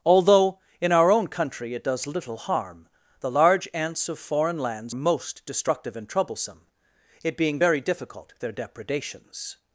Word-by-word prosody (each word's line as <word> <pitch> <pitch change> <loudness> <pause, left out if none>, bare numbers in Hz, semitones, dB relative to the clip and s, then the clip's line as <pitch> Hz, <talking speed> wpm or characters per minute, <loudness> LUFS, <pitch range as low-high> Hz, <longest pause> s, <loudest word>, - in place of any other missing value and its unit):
Although, 190 +2 +7 0.2
in 175 0 +1
our 170 +2 +7
own 220 +2 +4
country 125 -8 -5
it 120 - -8
does 130 0 -2
little 145 -7 -6
harm, 85 -6 -4 0.3
the 130 - -4
large 175 +7 +6
ants 160 0 -1
of 165 - -6
foreign 155 +3 -1
lands 120 -3 -5
most 150 +4 -2
destructive - - -2
and 105 -2 -11
troublesome; 190 -1 -2 0.6
it 165 0 -3
being 155 -2 0
very 170 -4 +4
difficult 175 +5 -6
their - - -6
depredations. - - -7
160 Hz, 155 wpm, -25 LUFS, 125-175 Hz, 0.6 s, Although